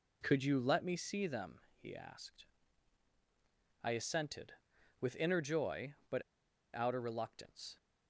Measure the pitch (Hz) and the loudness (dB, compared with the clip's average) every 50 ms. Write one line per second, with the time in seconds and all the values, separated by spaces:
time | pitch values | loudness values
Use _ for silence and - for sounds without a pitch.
0 | _ _ _ _ - - 143 135 127 143 143 135 120 127 156 165 - 180 180 170 | _ _ _ _ 4 4 4 6 6 4 4 4 6 4 4 4 4 0 -2 -2
1 | - - - 202 202 170 131 110 95 82 62 - - - _ _ - 107 90 85 | -2 -4 -2 -2 0 0 0 -2 -4 -6 -10 -18 -20 -20 _ _ -10 -10 -10 -8
2 | 85 85 - - - - _ - - - _ _ _ _ _ _ _ _ _ _ | -10 -12 -14 -14 -16 -16 _ -20 -20 -20 _ _ _ _ _ _ _ _ _ _
3 | _ _ _ _ _ _ _ _ _ _ _ _ _ _ _ _ - 113 120 113 | _ _ _ _ _ _ _ _ _ _ _ _ _ _ _ _ -2 0 0 0
4 | - - - 165 151 143 - - - - - - _ _ _ - - - _ _ | -2 0 0 0 0 -2 -6 -10 -12 -14 -18 -20 _ _ _ -20 -20 -20 _ _
5 | - 127 - - 160 170 185 175 147 135 160 160 131 95 73 76 120 143 147 - | -2 -2 0 2 2 4 4 2 2 2 2 2 2 2 0 -2 -6 -8 -10 -16
6 | _ _ 131 127 - _ _ _ _ _ _ _ _ _ - 113 120 127 123 127 | _ _ -2 -2 -2 _ _ _ _ _ _ _ _ _ -2 0 2 2 2 2
7 | 117 117 113 113 113 - _ - - - _ - - - - _ _ _ _ _ | -2 0 0 0 -2 -2 _ -16 -18 -16 _ -14 -14 -14 -14 _ _ _ _ _
8 | _ | _